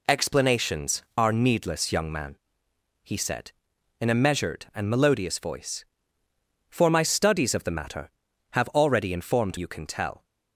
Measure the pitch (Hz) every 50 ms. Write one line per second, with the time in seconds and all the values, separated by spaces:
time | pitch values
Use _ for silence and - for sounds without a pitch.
0 | _ - 143 139 - - - 143 131 131 123 113 - - 117 78 71 - - -
1 | _ _ _ - 113 110 110 113 120 127 117 107 - 90 78 - - - - 85
2 | 80 80 78 78 73 71 69 _ _ _ _ _ _ _ _ _ _ _ _ _
3 | _ - 107 98 - - 80 57 - - _ _ _ _ _ _ _ _ _ _
4 | 117 117 117 117 131 147 143 - 110 87 73 - - - _ 107 101 104 117 127
5 | 143 147 139 113 92 85 - - - 87 67 64 - - - - - _ _ _
6 | _ _ _ _ _ _ _ _ _ _ _ _ _ _ - - 170 165 160 160
7 | 160 - - - - 202 214 196 135 110 - 95 - 90 85 80 71 71 - 76
8 | 71 - _ _ _ _ _ _ _ _ - 123 120 - - 147 151 147 127 107
9 | 101 95 90 87 - - 131 123 110 95 87 87 87 - - - 78 - - -
10 | 90 78 - - _ _ _ _ _ _ _